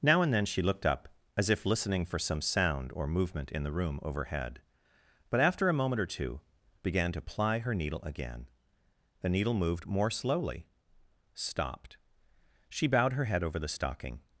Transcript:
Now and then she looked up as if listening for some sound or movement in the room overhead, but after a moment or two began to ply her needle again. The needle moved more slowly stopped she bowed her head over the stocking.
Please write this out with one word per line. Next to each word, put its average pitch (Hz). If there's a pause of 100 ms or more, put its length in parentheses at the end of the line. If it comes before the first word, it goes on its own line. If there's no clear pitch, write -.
Now 160
and 151
then 104
she -
looked 95
up 71 (280)
as 101
if 107
listening 95
for 82
some 78
sound 71
or 76
movement 82
in 73
the 73
room 78
overhead, 69 (720)
but 120
after 180
a 170
moment 131
or 95
two 64 (400)
began 87
to 82
ply 110
her 117
needle 76
again. 62 (720)
The 90
needle 101
moved 85
more 101
slowly 123 (680)
stopped - (720)
she -
bowed 127
her 135
head 92
over 80
the 78
stocking. 67 (180)